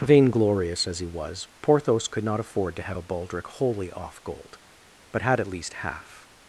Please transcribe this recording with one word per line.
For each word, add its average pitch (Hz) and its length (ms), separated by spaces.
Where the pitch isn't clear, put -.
Vainglorious 110 840
as 87 100
he 90 80
was, 82 420
Porthos 143 460
could - 160
not 107 160
afford 95 360
to - 60
have 92 160
a 87 60
baldric 87 440
wholly 104 460
off - 320
gold, 73 340
but 107 100
had 120 200
at 98 60
least 92 260
half. - 560